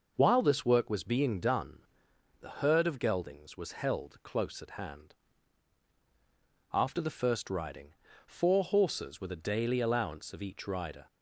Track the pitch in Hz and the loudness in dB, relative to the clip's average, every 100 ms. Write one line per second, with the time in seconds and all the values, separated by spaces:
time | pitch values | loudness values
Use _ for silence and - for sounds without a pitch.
0 | _ - 147 254 180 135 123 120 - 104 | _ 2 4 6 4 2 4 4 4 -4
1 | - 120 139 98 107 123 71 - _ _ | 0 0 0 0 0 -2 -4 -14 _ _
2 | _ _ _ _ - - 143 160 170 135 | _ _ _ _ -16 -2 2 4 2 0
3 | 117 95 85 73 76 - 85 - 139 95 | 0 0 -4 -12 -16 -10 -10 -4 -2 -2
4 | 71 - - 120 92 - - - 92 73 | -6 -16 -6 -2 -2 -6 -12 -10 -10 -12
5 | 78 _ _ _ _ _ _ _ _ _ | -20 _ _ _ _ _ _ _ _ _
6 | _ _ _ _ _ _ _ 95 131 - | _ _ _ _ _ _ _ 0 2 0
7 | 156 - 123 117 - 92 76 69 71 _ | -4 0 0 0 0 -4 -4 -10 -16 _
8 | _ - _ - 175 190 180 208 180 - | _ -20 _ 0 4 4 4 2 2 0
9 | 69 76 90 85 104 107 117 123 117 120 | -8 -8 -8 -4 0 0 2 2 2 2
10 | 95 78 - 92 101 - - 92 82 71 | 0 -6 -12 -8 -8 -8 -4 -2 -4 -8
11 | - _ | -18 _